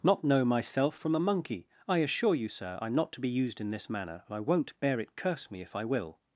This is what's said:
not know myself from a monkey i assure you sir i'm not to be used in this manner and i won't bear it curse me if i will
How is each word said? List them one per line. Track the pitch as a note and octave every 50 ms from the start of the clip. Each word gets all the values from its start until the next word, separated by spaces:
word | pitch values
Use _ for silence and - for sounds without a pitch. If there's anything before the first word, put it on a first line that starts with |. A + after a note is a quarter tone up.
| -
not | F3 G3 - -
know | C#3+ C#3 C3+ B2+
myself | A#2+ B2 A#2+ A2+ - - C3+ C3+ D3+ -
from | - - D#3 D#3+
a | D#3+
monkey | E3+ G3 G3+ F#3 D3+ - A2 F2 - _ _ _ _
i | - F#3 E3+
assure | D#3 C3+ - - A#3+ A3 F3+
you | C3+ A2
sir | G#2+ - - G2 F2+ F#2 -
i'm | A2+ A2+ A#2
not | D3+ D#3+ -
to | - -
be | B2 B2
used | B2 B2+ C3 A#2+ G#2+ -
in | A2 G2+
this | G#2+ G#2 - -
manner | A2+ G2+ F#2+ E2+ E2 F2 -
and | - A2
i | G#2+
won't | G#2+ B2+ F3 F3 C#3+ - - _
bear | - C#3 C3 A#2
it | A2 - _
curse | - - F#3 E3+ - - -
me | G#2 F#2
if | F#2 - -
i | G#2 A2
will | A2+ C3+ A#2+ F2+ D#2+ D#2+ _ _ _ _